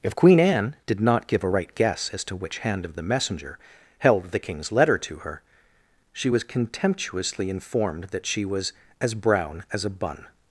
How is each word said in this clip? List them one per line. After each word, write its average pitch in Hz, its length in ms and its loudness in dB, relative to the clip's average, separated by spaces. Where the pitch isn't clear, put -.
If 113 120 -4
"Queen 175 240 8
Anne" 151 360 2
did 98 120 -2
not 117 280 2
give 104 160 0
a 95 60 0
right 92 280 -2
guess - 380 0
as 95 120 -8
to 95 100 -8
which 92 240 -8
hand 98 260 -2
of 82 100 -14
the 85 80 -6
messenger 85 560 -4
held 95 340 4
the 104 80 -2
king's 78 320 -8
letter 127 260 4
to - 200 -10
her, - 240 -12
she - 160 -2
was 120 160 2
contemptuously 117 1040 -2
informed 95 640 -2
that - 160 -6
she 104 180 -4
was 98 280 -4
"as 117 140 -2
brown 92 480 0
as 104 120 -4
a 104 40 -2
bun." 92 380 -8